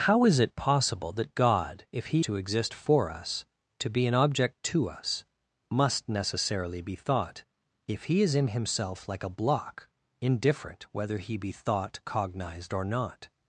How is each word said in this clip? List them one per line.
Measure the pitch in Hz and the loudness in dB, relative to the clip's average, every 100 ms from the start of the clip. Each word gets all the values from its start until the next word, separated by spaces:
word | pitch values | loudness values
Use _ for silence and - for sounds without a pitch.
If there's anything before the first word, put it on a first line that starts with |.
how | - 226 | 4 6
is | 240 143 | 6 6
it | 110 | 4
possible | - 135 139 - 98 82 | 2 2 2 2 -2 -6
that | 98 110 | -4 -4
God | - 123 101 82 - - | 4 4 4 0 -10 -8
if | 123 - | -8 0
he | 156 | 0
to | 160 | 0
exist | 101 98 107 113 | -2 0 0 -2
for | - - 147 87 | -4 2 2 2
us, | 82 - - - _ _ _ | -6 -8 -8 -10 _ _ _
to | 123 | -2
be | 120 123 | 0 2
an | |
object | 123 147 139 123 _ | 4 4 4 0 _
to | - 170 101 | -2 0 0
us | - - - - _ _ _ _ | -4 -6 -6 -10 _ _ _ _
must | 120 139 - - | 2 2 0 -2
necessarily | 104 98 95 - 101 87 87 | -2 -2 -4 -2 -2 -4 -6
be | 90 | -8
thought, | 92 - 127 87 - _ _ _ _ - | -6 0 0 0 -10 _ _ _ _ -8
if | 107 | -6
he | - 180 | 0 2
is | 202 | 4
in | 143 135 | 2 0
himself | 113 107 - 95 92 - | -2 -4 -4 -4 -6 -8
like | 95 | -6
a | 95 | -6
block, | 95 113 139 - - - _ _ _ | -2 0 0 -4 -16 -20 _ _ _
indifferent | 127 123 135 147 - 95 - | 0 2 2 0 -6 -16 -10
whether | 107 104 107 | -6 -4 -4
he | 90 107 | -4 -6
be | 101 | -6
thought, | - - 101 95 - | -4 -2 0 -2 -10
cognized | - 113 95 92 87 85 87 | -6 -4 -4 -6 -8 -10 -6
or | 98 | -4
not? | 95 120 104 - - _ | -2 -2 -4 -8 -20 _